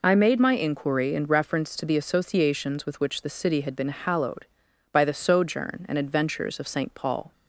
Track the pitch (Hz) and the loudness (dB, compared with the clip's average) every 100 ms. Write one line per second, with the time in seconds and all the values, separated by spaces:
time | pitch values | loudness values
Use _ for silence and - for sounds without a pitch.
0 | 185 202 208 247 254 262 156 143 143 131 | 6 6 6 4 2 2 -2 -2 -2 0
1 | 131 151 147 151 156 165 156 - 160 151 | 0 -2 2 2 2 -2 -4 -6 -2 -2
2 | - 180 180 190 147 143 143 143 - - | 0 -2 0 2 2 0 -4 -6 -6 -4
3 | 139 - 147 - 180 151 139 131 139 143 | -4 -4 -8 -4 -2 -2 -4 -4 -6 -4
4 | - 170 135 - - _ _ _ _ 147 | -2 -2 -2 -6 -16 _ _ _ _ 4
5 | 147 143 - 180 170 - - - 180 143 | 4 2 4 4 4 -2 -8 -10 -4 -4
6 | 143 151 156 - - - 139 143 131 - | 0 0 0 -2 -6 -6 -6 -6 -6 -4
7 | 135 117 - _ | -4 -4 -8 _